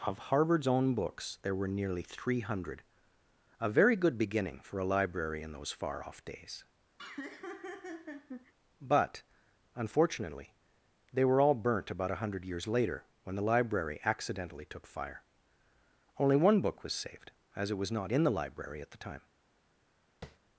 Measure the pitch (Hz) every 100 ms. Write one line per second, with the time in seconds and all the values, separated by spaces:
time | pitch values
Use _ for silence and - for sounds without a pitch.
0 | - 98 - 139 160 165 131 127 131 117
1 | 85 - - - 98 95 98 98 98 87
2 | - - - 123 101 101 80 - - _
3 | _ _ _ _ _ _ 110 110 220 214
4 | 170 113 107 107 92 67 - 98 92 95
5 | 95 87 80 78 78 73 71 - 78 69
6 | 73 - - - - - - _ _ _
7 | - - 269 - 370 - 349 392 370 330
8 | 311 285 _ 254 - _ _ _ 127 143
9 | 90 - _ _ _ _ _ 123 110 147
10 | 165 - 90 71 - _ _ _ _ _
11 | _ 123 131 131 143 127 110 107 - 90
12 | 92 92 107 95 90 87 107 120 107 69
13 | - _ - 98 104 120 120 104 78 78
14 | 107 110 - 95 87 76 76 - - -
15 | 69 69 _ _ _ _ _ _ _ _
16 | _ - 139 139 175 214 104 - - -
17 | - - - _ _ - 101 101 98 110
18 | 95 127 160 92 69 73 67 73 71 -
19 | 98 69 _ _ _ _ _ _ _ _
20 | _ _ - _ _